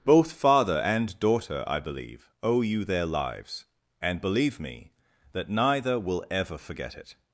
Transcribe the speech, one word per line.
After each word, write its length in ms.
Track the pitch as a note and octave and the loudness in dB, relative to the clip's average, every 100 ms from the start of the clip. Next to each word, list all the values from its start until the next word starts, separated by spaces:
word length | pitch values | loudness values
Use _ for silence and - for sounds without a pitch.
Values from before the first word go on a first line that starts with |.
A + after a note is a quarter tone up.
"Both 280 | C3 D#3+ D#3+ | 8 6 6
father 480 | - C#3 C#3 G#2 D2+ | 2 4 6 4 0
and 400 | F#2 A2 A2 F#2 | 2 0 -2 0
daughter, 440 | G#2 A2+ - C#2+ - | 2 2 0 -6 -4
I 120 | D2+ | -4
believe, 520 | D#2 C2+ A#1+ A#1 _ _ | -4 -8 -10 -16 _ _
owe 200 | A2 B2 | 0 2
you 220 | A2+ G#2+ | 0 -2
their 220 | F#2+ F2+ | 0 -2
lives, 600 | E2+ D#2 C2 G1+ G#1+ - - _ _ _ | 0 -2 -4 -8 -14 -16 -18 _ _ _
and 180 | F2 F2 | -4 -2
believe 400 | G2 G#2+ C#3+ - | -2 0 0 -2
me, 340 | D2 A#1+ - _ _ _ _ | -10 -12 -18 _ _ _ _
that 160 | F#2 - | -8 -4
neither 500 | G#2+ C3 C#3 B2+ B2 | 0 0 0 0 -2
will 240 | F#2 F2+ - | -2 -4 -2
ever 280 | F#2+ F#2 D#2 | -4 -2 -8
forget 380 | - E2 B1 - | -12 -10 -10 -12
it." 200 | - - _ | -20 -20 _